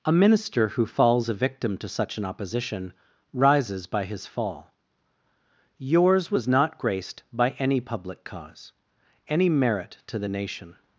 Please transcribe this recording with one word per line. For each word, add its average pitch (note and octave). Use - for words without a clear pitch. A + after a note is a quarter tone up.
A D#3
Minister F#3
who A2+
falls A#2+
a A2+
victim A2+
to G#2+
such -
an G#2
opposition F#2+
rises B2+
by G2+
his G2
fall. F#2
Yours F3
was B2+
not C3
graced G2
by A#2+
any C3+
public F#2+
cause, -
any E3+
merit B2+
to -
the G2+
nation. G2